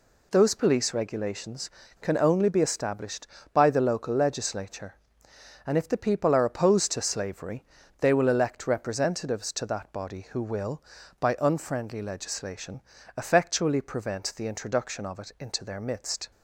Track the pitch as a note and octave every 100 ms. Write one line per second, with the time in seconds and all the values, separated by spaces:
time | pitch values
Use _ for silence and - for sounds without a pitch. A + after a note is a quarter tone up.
0 | _ _ _ F#3+ G#3+ - G3 B2+ - A#2
1 | A2 A2+ G#2 G2+ A2 B2+ - - - _
2 | - D3+ D3+ F3+ G3+ F3+ D#3 - A2 G#2
3 | A2+ - - - - D3 D3 C#3 B2+ A2+
4 | - B2 C#3+ B2+ - G#2 G2 - G2 _
5 | _ _ _ - - - - D3+ - B3
6 | - G3+ E3 C3+ A#2+ - F3+ G3+ - -
7 | - A2+ G2 F#2+ F#2 A#2+ _ - _ _
8 | C3+ C#3 C3 B2 A#2+ - - A#2 - A2+
9 | D3 F3 D3 A2 - - A2 G#2+ - G2
10 | F#2+ F#2+ - B2 A2 A2 G2+ D3+ _ -
11 | - _ B2 - C#3+ D#3+ - B2+ A2+ A2+
12 | G#2 F#2+ - - G2+ F2+ - C3 _ -
13 | - - - E3+ - - D#3+ C#3+ - B2
14 | A2 F#2+ - - A2 A2 G#2+ B2 - -
15 | G2 F#2+ G2+ - B2+ - A#2+ G2 A#2 A#2+
16 | - - - _